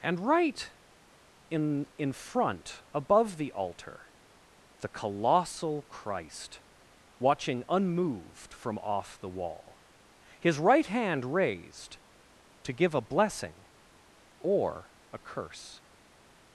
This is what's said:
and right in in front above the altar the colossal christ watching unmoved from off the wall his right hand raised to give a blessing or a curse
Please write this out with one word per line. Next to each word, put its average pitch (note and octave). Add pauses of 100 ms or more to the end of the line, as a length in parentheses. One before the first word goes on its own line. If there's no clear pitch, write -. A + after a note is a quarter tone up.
and E3+
right D4+ (760)
in D3+ (100)
in C#3
front B2+ (120)
above G3+
the D3
altar - (640)
the G#2+
colossal D3
christ - (560)
watching C3
unmoved F3
from G#2+
off G2+
the F#2
wall E2+ (560)
his D#3+
right B3+
hand E3+
raised A2 (640)
to C#3
give D#3
a B2
blessing C#3+ (720)
or G2 (180)
a G#2+
curse - (720)